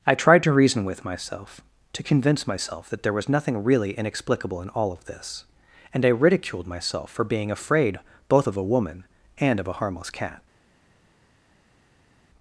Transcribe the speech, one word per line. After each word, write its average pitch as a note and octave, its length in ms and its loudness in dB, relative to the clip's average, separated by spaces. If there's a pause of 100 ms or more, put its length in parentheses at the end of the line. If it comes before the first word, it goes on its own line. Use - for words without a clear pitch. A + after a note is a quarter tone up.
I C3+ 100 4
tried E3+ 280 6
to D#3+ 80 2
reason C3+ 320 4
with F#2+ 220 -6
myself, F#2 560 -10 (320)
to - 100 -12
convince C#3+ 460 2
myself F#2 400 -6
that - 160 -8
there G#2+ 80 2
was G2+ 160 -2
nothing C#3 340 0
really A2 300 2
inexplicable G#2+ 720 -4
in F#2+ 80 -10
all G#2 240 -2
of - 100 -16
this, - 400 -14 (500)
and B2+ 120 2
I B2 180 4
ridiculed D#3 440 2
myself E2+ 440 -8
for B2 140 -2
being G#2+ 260 -2
afraid B2+ 480 0 (300)
both C#3 180 4
of G2 100 -2
a G2 60 -2
woman F#2 440 -2 (340)
and C3 180 2
of F#2 80 -4
a F#2 140 -8
harmless F#2 300 -6
cat. D#2+ 300 -10 (2000)